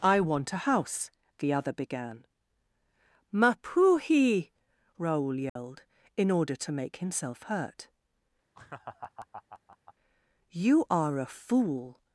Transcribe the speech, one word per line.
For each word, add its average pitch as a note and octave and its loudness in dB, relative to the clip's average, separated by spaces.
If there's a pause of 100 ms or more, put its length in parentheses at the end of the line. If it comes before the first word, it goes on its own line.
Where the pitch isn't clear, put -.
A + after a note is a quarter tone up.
"I G3 6
want D#3 0
a F#3+ -6
house" - -2 (300)
the C#3+ 0
other C#3 -2
began. B2 -8 (1080)
"Mapuhi!" C4 4 (460)
Raoul D3 -2
yelled, C3 -10 (320)
in F#3+ 2
order D#3+ 2
to - -8
make C3+ -6
himself D#3+ -8
hurt. - -8 (2500)
"You A#3+ 2
are D3+ 0
a C3 -4
fool!" C#3 -2 (160)